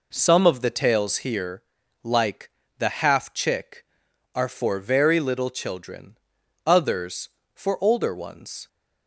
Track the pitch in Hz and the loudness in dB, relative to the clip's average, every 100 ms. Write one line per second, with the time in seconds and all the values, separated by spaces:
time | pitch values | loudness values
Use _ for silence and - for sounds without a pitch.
0 | _ - - 175 190 127 120 - 135 110 | _ -2 4 6 6 4 -2 0 2 2
1 | 104 - 135 107 90 95 _ _ _ _ | 0 -4 -4 -4 -4 -10 _ _ _ _
2 | 117 117 110 - - _ _ _ 110 - | -2 0 0 -4 -20 _ _ _ -4 0
3 | 151 139 - - 165 104 - - _ _ | 2 2 -2 -4 -2 -2 -6 -20 _ _
4 | _ _ _ 127 127 - 117 98 101 131 | _ _ _ -4 -4 -2 -2 -2 0 2
5 | 151 165 135 127 127 - 110 92 87 92 | 4 2 0 -2 -4 -4 -8 -10 -12 -14
6 | 95 _ _ _ _ _ - 180 127 95 | -16 _ _ _ _ _ 4 4 4 -4
7 | 90 - - _ _ _ 196 196 202 233 | -6 -10 -14 _ _ _ -4 0 0 2
8 | 139 90 87 87 - - - _ _ _ | -2 -4 -10 -12 -16 -16 -18 _ _ _